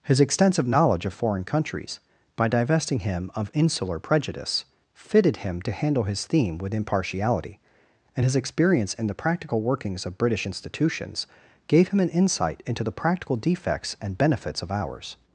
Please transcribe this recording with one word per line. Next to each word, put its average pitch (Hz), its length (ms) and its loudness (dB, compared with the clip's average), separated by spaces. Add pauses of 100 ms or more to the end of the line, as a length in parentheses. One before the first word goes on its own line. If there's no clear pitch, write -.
His 135 160 4
extensive 156 480 4
knowledge 123 380 2
of 98 80 -2
foreign 101 300 0
countries, - 560 -4 (360)
by 117 120 2
divesting 123 520 2
him 92 340 -4
of 107 200 -4
insular 92 460 0
prejudice, - 640 -2 (300)
fitted 190 440 2
him 87 260 -4
to 110 80 -4
handle 139 320 0
his 98 220 -2
theme 101 320 2
with 95 160 -4
impartiality, 101 880 -2 (560)
and 123 100 2
his 131 120 0
experience 139 580 2
in 113 140 -4
the 101 80 -2
practical 160 480 -2
workings 107 420 -4
of 92 140 -8
British 113 260 0
institutions - 840 -4 (400)
gave 170 220 6
him 202 120 2
an 170 100 2
insight 156 560 0
into 117 180 -2
the 110 80 -2
practical 160 460 -2
defects 110 640 -2
and 98 160 -6
benefits 131 440 0
of 87 80 -10
ours. 90 460 -6 (180)